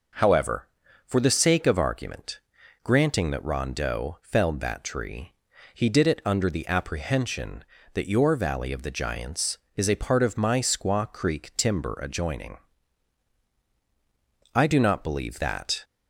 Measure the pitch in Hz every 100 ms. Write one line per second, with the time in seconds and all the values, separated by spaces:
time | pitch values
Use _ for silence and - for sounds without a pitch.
0 | _ - 107 82 67 55 - _ _ _
1 | _ 127 127 - 165 165 147 90 67 57
2 | 50 - - - _ _ - _ - 127
3 | 151 123 82 69 73 71 65 65 69 57
4 | 67 - _ 113 87 73 60 52 - 67
5 | 50 55 - _ _ - - - 120 110
6 | 156 - 104 98 92 80 76 90 - 80
7 | - 135 120 - 55 50 - - - -
8 | 90 104 147 151 85 65 64 67 65 64
9 | 64 58 60 76 - - _ - 101 101
10 | - 127 120 104 107 127 123 - 95 104
11 | 110 - 92 76 - - 113 95 65 52
12 | 71 78 85 64 - - _ _ _ _
13 | _ _ _ _ _ _ _ _ _ _
14 | _ _ _ _ _ 113 151 147 110 90
15 | 80 71 60 - 69 50 - - - _